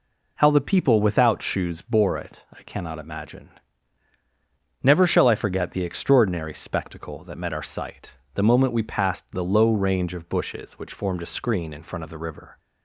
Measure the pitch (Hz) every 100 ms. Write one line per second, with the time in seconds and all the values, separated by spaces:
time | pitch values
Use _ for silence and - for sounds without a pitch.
0 | _ _ _ - 151 147 - 190 - 110
1 | 104 135 120 101 - 98 90 82 - 110
2 | 98 78 - - _ - - 104 85 78
3 | 76 80 76 - - - _ _ _ _
4 | _ _ _ _ _ _ _ _ 131 156
5 | 180 180 127 110 104 92 87 92 87 -
6 | - 135 104 87 80 78 - 90 - -
7 | - 73 87 85 87 78 - - 69 -
8 | - _ _ - 107 123 131 113 110 -
9 | 95 92 _ 90 90 104 113 110 98 95
10 | 90 90 85 92 - - - - - -
11 | 98 90 85 - 120 101 80 73 - 85
12 | 78 80 82 76 - - _ _